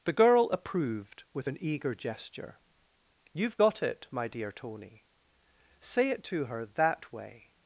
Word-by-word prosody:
The 170 - +1
girl 235 +1 +8
approved 120 - -3
with 140 0 -4
an 140 +1 -3
eager 150 -5 -2
gesture." - - -9 0.7
You've 220 +7 -2
got 215 0 +5
it, - - -3
my 120 -3 -3
dear 110 -4 -7
Tony. 110 -2 -14 0.8
Say 250 +2 +2
it - - -3
to 165 -8 -2
her 115 -2 -7
that 160 +10 0
way 115 0 -14
140 Hz, 150 wpm, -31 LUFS, 115-190 Hz, 0.8 s, girl